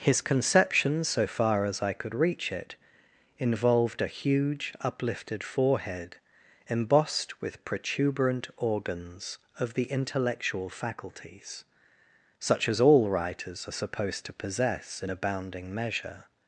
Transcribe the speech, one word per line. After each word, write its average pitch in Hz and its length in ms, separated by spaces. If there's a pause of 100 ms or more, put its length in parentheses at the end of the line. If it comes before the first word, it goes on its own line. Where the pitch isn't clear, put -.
His - 180
conception, 147 840
so 117 240
far 110 360
as 101 200
I 101 100
could 110 220
reach 160 360
it, 87 220 (640)
involved 120 640
a 101 60
huge, 143 720
uplifted 117 640
forehead, 98 720 (520)
embossed 120 720
with - 240
protuberant 131 840 (100)
organs 92 800 (220)
of 120 160
the 127 80
intellectual 123 840
faculties, - 960 (760)
such - 280
as 110 140
all 127 280
writers 90 580
are - 100
supposed 101 480
to - 80
possess 101 680
in 95 80
abounding 92 680
measure. 101 540 (200)